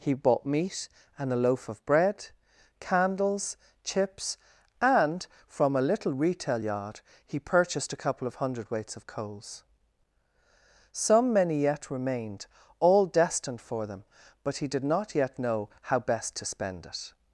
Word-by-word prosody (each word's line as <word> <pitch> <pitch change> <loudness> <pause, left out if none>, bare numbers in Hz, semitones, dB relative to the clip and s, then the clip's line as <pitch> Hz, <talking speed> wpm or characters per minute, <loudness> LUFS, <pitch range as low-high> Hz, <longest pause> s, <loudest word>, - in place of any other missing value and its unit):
He 140 -2 +1
bought 135 +1 +3
meat, 155 +7 -1 0.3
and 135 -2 -3
a - - +1
loaf 125 0 +1
of 110 0 -11
bread, 175 +8 +3 0.5
candles, 195 +1 +1 0.3
chips, 195 0 -1 0.5
and 185 - +4 0.2
from 140 -3 +1
a 130 - +3
little 195 +11 +1
retail 155 -3 0
yard 105 -1 -5 0.2
he 150 - -5
purchased 175 -2 +2
a 140 - -7
couple 135 -2 -3
of 120 - -5
hundredweights 115 -5 -5
of - - -17
coals. 105 -1 -10 1.3
Some 230 +2 +5
many 175 -7 +4
yet 145 +1 0
remained 125 -6 -5 0.3
all 190 +4 +8
destined 165 -7 +1
for 110 -3 -6
them, 100 0 -13 0.4
but 140 -1 -3
he 145 - -3
did 140 0 -3
not 190 +7 0
yet 135 -3 0
know 110 -5 -2
how - - +1
best - - -2
to - - -6
spend 90 -4 -6
it. - - -9
140 Hz, 150 wpm, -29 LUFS, 120-180 Hz, 1.3 s, all